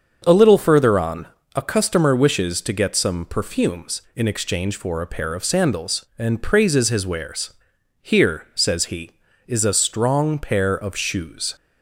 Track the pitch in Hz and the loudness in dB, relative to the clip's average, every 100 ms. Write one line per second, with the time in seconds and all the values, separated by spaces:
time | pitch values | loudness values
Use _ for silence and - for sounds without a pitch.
0 | _ _ - 180 220 202 - 151 127 101 | _ _ 4 8 8 8 6 6 6 4
1 | 82 82 - _ _ - - 220 - 185 | 0 -6 -12 _ _ -6 -2 -2 0 2
2 | 151 127 143 - 87 87 - 101 95 - | 2 4 2 2 -4 -4 -6 -2 -2 0
3 | 104 90 85 - - - 214 87 80 - | -2 -4 -6 -6 -4 -2 -2 -2 -10 -12
4 | _ - 110 98 - 92 95 104 92 82 | _ -4 -4 -4 -6 -4 -4 -6 -6 -6
5 | 87 - 80 87 - 180 170 87 85 - | -6 -8 -6 -6 -2 0 0 -2 -6 -10
6 | _ - 117 113 - 208 214 143 113 113 | _ -6 -4 -2 0 2 2 2 0 -2
7 | 92 82 78 - - _ _ _ _ _ | -4 -6 -8 -10 -12 _ _ _ _ _
8 | - 208 113 76 - - - 85 - 87 | 0 2 2 0 -10 -4 -2 -2 -4 -8
9 | 82 _ _ _ - 120 107 92 - 110 | -12 _ _ _ -6 -2 0 0 -2 -2
10 | 120 143 151 151 - 104 95 95 104 - | 0 0 0 -4 -2 0 0 -2 -6 -6
11 | - 101 80 - - - _ _ | -6 -6 -8 -10 -10 -10 _ _